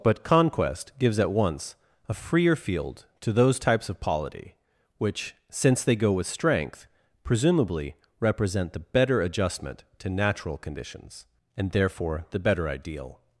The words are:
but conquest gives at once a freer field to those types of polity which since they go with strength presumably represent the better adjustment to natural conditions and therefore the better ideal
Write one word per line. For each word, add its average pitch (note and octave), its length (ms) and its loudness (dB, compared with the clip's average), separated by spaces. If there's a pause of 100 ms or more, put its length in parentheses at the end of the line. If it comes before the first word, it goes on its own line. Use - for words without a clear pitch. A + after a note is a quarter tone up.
but G#2+ 200 2
conquest D#3 760 2
gives A2+ 200 2
at F#2+ 120 2
once F#2+ 440 -2 (340)
a A#2 40 -2
freer E3+ 420 2
field C#2+ 500 -6 (160)
to A#2 100 -2
those B2+ 280 4
types A2+ 300 0
of G2 100 -8
polity - 560 -4 (460)
which - 320 -4 (160)
since - 340 2
they B2 120 2
go G#2+ 160 2
with F#2 160 0
strength F2+ 580 -2 (380)
presumably G#2+ 720 0 (240)
represent G2+ 540 0
the E2 60 -8
better B2+ 400 2
adjustment F2 640 -4 (140)
to F#2+ 140 -6
natural F#2 480 -2
conditions - 680 -12 (320)
and G2 140 -2
therefore E2+ 580 0
the G#2 100 -4
better F2 300 0
ideal C2+ 520 -10 (180)